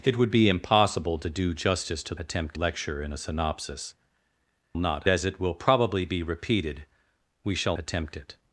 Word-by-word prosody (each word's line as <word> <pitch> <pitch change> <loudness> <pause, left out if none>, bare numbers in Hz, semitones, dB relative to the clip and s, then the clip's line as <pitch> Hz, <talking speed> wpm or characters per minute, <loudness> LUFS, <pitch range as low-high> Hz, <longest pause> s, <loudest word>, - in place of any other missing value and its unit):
It 130 -2 +3
would 125 -2 +3
be 110 -3 +7
impossible 95 -3 +3
to 90 +3 -5
do 90 +1 -2
justice 75 - -1
to - - -7
attempt 80 -2 -5
lecture 80 -3 -3
in 75 0 -7
a 75 - -8
synopsis, 80 -1 -5 0.8
not 85 0 +1
as 90 -1 +3
it 95 -1 -3
will 90 -2 -1
probably 115 -4 +3
be 90 -2 -3
repeated, 85 - -2 0.6
we 100 -2 -2
shall 85 0 0
attempt 80 -1 -5
it. - - -14
85 Hz, 170 wpm, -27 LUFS, 80-95 Hz, 0.8 s, be